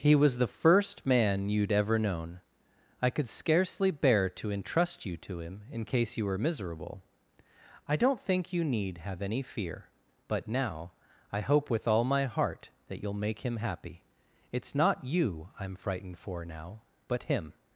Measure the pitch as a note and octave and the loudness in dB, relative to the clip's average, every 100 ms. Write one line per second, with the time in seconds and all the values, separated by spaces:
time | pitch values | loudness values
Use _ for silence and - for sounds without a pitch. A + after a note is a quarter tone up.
0 | D3 D3 C#3+ B2 B2 - D#3+ F#3 G3 - | 6 6 6 4 -2 4 6 6 2 -4
1 | C3+ B2 G#2+ G2 G2 G#2 G2+ G#2 G#2 A2 | 2 4 4 2 2 2 4 2 4 2
2 | G#2+ E2+ E2 F2+ _ _ _ _ _ _ | 2 -2 -6 -10 _ _ _ _ _ _
3 | B2+ - C3 - - D#3+ F#3 - F#3+ D3+ | 0 0 -4 -4 2 2 2 0 -2 2
4 | C#3 G#2+ F#2 - G#2+ G2+ - D#3+ F3 - | 4 4 2 -2 -4 -4 -2 0 0 -4
5 | G#2 E2+ - F2 E2 G2 G#2+ A#2+ A2+ B2+ | -6 -6 -6 -8 -6 -10 -10 -8 -2 0
6 | A#2 - G2+ F#2+ C3+ C#3+ F#2 D#2+ E2 F#2+ | 0 0 -2 0 -2 -2 -6 -6 -8 -12
7 | _ _ _ _ _ _ - - - D3+ | _ _ _ _ _ _ -20 -20 -4 2
8 | B3 C4+ - F#3 F3 F3 D#3+ A#2 G2 E2+ | 2 2 0 -2 0 -2 0 0 -2 -4
9 | F2+ F#2 G2 A#2 C3+ - F2 E2+ - _ | -8 -4 -2 -2 -4 -6 -6 -6 -14 _
10 | _ _ _ G#2 A2 B2 A#2+ D#2+ F2 _ | _ _ _ -4 -2 -2 -2 -6 -10 _
11 | _ _ _ G#2 G#2 D3 - A2+ - A2 | _ _ _ -6 2 2 2 0 4 2
12 | B2 C#3 C3+ D#3 A2 - - _ _ F#2+ | 4 0 0 0 -2 -2 -16 _ _ -6
13 | G2+ G2+ G#2 G#2+ B2 A2+ A2 F2 F2 E2 | -4 -2 -4 -4 -4 -4 -4 -6 -10 -14
14 | _ _ _ _ _ B2+ - C#3 F3 - | _ _ _ _ _ -6 -4 0 2 0
15 | C3 F3 B2+ D#2+ D#2+ - G2 F#2 G#2 F#2 | -2 0 0 -2 -10 -8 -8 -4 -4 -4
16 | F#2+ F2 - F2 E2+ D#2+ E2 A2 _ _ | -6 -10 -8 -6 -6 -10 -10 -14 _ _
17 | _ B2 - B2+ D#2 - _ | _ -4 0 -2 -2 -14 _